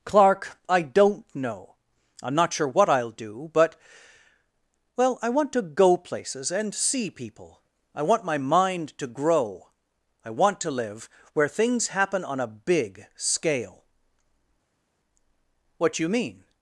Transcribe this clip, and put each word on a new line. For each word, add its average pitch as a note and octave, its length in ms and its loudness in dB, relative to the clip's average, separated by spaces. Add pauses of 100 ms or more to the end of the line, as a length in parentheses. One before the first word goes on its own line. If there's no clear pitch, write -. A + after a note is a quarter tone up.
"Clark, G3 540 4 (100)
I F3+ 140 2
don't G3+ 440 2 (100)
know. A2+ 400 -8 (480)
I'm B2+ 100 -4
not E3 200 2
sure D3+ 140 -2
what F3+ 220 2
I'll B2 220 0
do, A2 420 -14
but D#3+ 220 4 (1200)
well, B3+ 240 0
I A3+ 80 -2
want C#4 240 -2
to B3 80 0
go F3+ 360 4
places C3 540 -10
and G3+ 240 -6
see A#3+ 360 -2
people. G2+ 500 -16 (320)
I C3+ 80 -8
want G3 240 2
my D#3 120 -2
mind E3 600 0
to C#3+ 100 -8
grow. B2 600 -2 (540)
I A2+ 80 -12
want F3 300 0
to E3 100 -6
live A2+ 360 -6 (260)
where D3 140 2
things A#3 420 -2
happen F#3+ 360 -2
on C3 140 -6
a B2 80 -2
big A2 580 -4 (100)
scale." - 680 -4 (1900)
"What D#3+ 200 0
you E3 120 -2
mean?" F3+ 340 -4 (180)